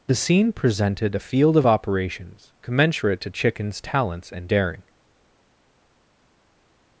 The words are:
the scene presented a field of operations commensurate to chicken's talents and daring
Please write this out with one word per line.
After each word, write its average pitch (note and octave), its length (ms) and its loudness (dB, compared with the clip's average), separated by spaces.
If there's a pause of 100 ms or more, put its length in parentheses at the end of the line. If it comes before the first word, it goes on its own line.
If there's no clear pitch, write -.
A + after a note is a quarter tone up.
the C3 80 2
scene G3+ 360 2
presented G#2 600 0
a G2+ 60 -4
field D3 400 2
of C3+ 100 4
operations F#2+ 960 -2
commensurate B2 600 0
to G2 100 -10
chicken's G#2 500 -4
talents F#2 520 -4
and F2+ 160 -12
daring F#2 340 0 (2250)